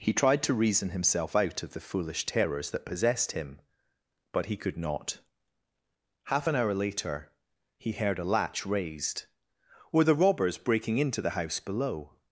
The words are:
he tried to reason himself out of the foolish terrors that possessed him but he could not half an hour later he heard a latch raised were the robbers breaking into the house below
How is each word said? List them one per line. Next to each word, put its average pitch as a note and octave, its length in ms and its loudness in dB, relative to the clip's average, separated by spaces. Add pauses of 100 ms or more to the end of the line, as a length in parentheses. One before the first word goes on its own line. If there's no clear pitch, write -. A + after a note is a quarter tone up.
he A2 120 0
tried C#3 300 4
to C3+ 120 2
reason G#2+ 340 2
himself F2 460 -2
out G2 260 2
of D#2+ 120 -10
the E2 60 -8
foolish D#2+ 460 -4
terrors D#2 460 0
that - 160 -6
possessed A2+ 460 0
him C#2+ 280 -6 (680)
but F2+ 160 -2
he G#2 100 -4
could - 180 -4
not E2 440 -4 (1040)
half D3 260 0
an D3+ 80 2
hour A2 180 2
later G2 600 -4 (440)
he A2+ 140 -4
heard G2+ 260 0
a F2 60 -6
latch F#2+ 420 -2
raised F2 600 -4 (680)
were D#3+ 140 6
the D#3 100 8
robbers D3 420 4
breaking A2+ 420 2
into C#3+ 200 0
the E2+ 120 -2
house E2+ 280 -4
below G2 560 -4 (180)